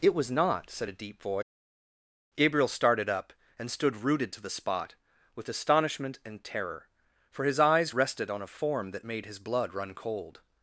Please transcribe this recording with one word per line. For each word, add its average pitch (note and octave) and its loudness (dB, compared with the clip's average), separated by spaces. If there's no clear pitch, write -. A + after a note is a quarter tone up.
'"It F3 6
was B2+ 0
not," C3+ 0
said G#2+ -6
a G2+ -8
deep G#2 -12
voice. G2 -2
'Gabriel D3 4
started A2 4
up, F#2+ -2
and A#2 -8
stood B2+ 0
rooted B2+ 0
to G#2+ -16
the G2 -8
spot F#2 -4
with A#2 -8
astonishment D3 0
and G#2+ -14
terror; F2+ -8
for C3+ -6
his C#3 2
eyes D#3 4
rested A#2+ 0
on G2+ -4
a G2 -8
form C3 -2
that G2 -8
made A2+ -6
his G2+ -14
blood A2 -2
run F#2+ -6
cold. F#2+ -8